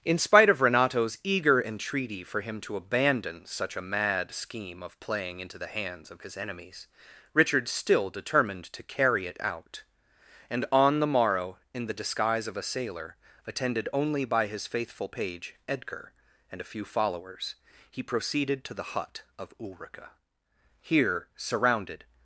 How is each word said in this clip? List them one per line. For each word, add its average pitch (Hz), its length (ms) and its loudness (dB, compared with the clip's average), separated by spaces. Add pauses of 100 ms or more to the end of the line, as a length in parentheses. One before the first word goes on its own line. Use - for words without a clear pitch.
In 165 140 2
spite 214 320 8
of 143 120 4
Renato's 123 600 4
eager 151 400 4
entreaty 107 600 -4
for 104 180 -4
him 107 200 -6
to 104 140 -8
abandon 101 720 0
such - 320 -4
a 92 60 -4
mad 95 500 0
scheme 92 480 -10
of 90 180 -12
playing 92 400 -4
into 92 200 -12
the 85 80 -8
hands 90 420 -8
of 87 120 -16
his 98 140 -12
enemies, 92 520 -10 (480)
Richard 151 320 4
still 110 420 2
determined 98 560 0
to - 180 -16
carry 117 440 2
it 87 120 -10
out; - 440 -6 (680)
and 123 220 -2
on 139 300 6
the 151 60 2
morrow, 101 520 2 (120)
in 120 140 -6
the 107 80 -4
disguise 110 540 0
of 101 100 -6
a 98 60 -6
sailor, 90 520 -6 (300)
attended 117 480 -2
only 143 320 0
by 113 220 2
his 104 180 -6
faithful 117 420 -4
page, 92 500 -8 (100)
Edgar, - 460 -8 (380)
and 92 80 -10
a - 120 -8
few 107 120 -6
followers, 92 720 -4 (380)
he 131 100 -8
proceeded 135 600 -2
to - 100 -12
the 98 240 -6
hut - 240 -6 (160)
of 95 220 -10
Ulrica. 92 500 -12 (680)
Here, 107 560 2
surrounded 107 680 0 (200)